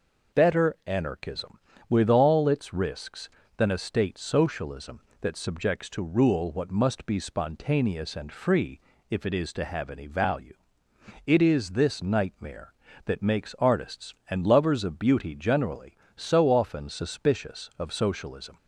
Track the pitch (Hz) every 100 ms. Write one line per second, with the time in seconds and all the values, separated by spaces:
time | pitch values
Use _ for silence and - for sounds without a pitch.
0 | _ _ _ - 170 165 165 - - 95
1 | 76 67 - - - - _ _ _ 113
2 | 110 117 143 156 147 143 - 87 90 -
3 | - - - _ _ - 107 92 - 123
4 | 95 - - 139 160 - 76 69 - 62
5 | _ _ 98 - - 82 104 90 - -
6 | 85 98 131 87 85 78 90 95 127 -
7 | - 98 - - 80 78 - 147 120 82
8 | 78 98 76 - - 185 78 65 _ _
9 | _ 107 98 92 82 - 82 85 71 67
10 | 73 80 92 85 80 - _ _ _ _
11 | - - - 160 165 151 92 95 143 -
12 | 185 110 95 _ 76 62 - _ _ -
13 | - 92 101 107 - - 127 104 - -
14 | - - - 92 90 127 156 135 98 78
15 | 113 135 82 73 87 143 127 - 69 _
16 | _ - - 165 151 123 107 76 73 -
17 | 85 - 147 123 - - - - 82 -
18 | 107 92 73 65 - 69